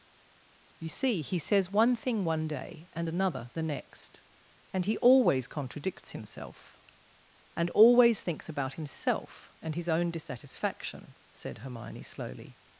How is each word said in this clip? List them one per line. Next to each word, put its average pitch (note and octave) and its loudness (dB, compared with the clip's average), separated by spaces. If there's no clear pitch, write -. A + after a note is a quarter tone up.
You D#3+ -6
see A3+ 0
he F3 -2
says F#3+ 2
one A#3 4
thing A3+ -2
one D#3+ 0
day, D3+ -8
and E3+ -2
another D#3+ -2
the D#3+ -2
next, - -8
and F#3 0
he A3 0
always A3 6
contradicts - -6
himself," - -10
"And E3+ 0
always A#3 8
thinks - -4
about C#3 -4
himself, - -4
and D#3+ -4
his E3+ -4
own E3+ 2
dissatisfaction," - -8
said B2+ -8
Hermione A#2 -8
slowly. B2 -8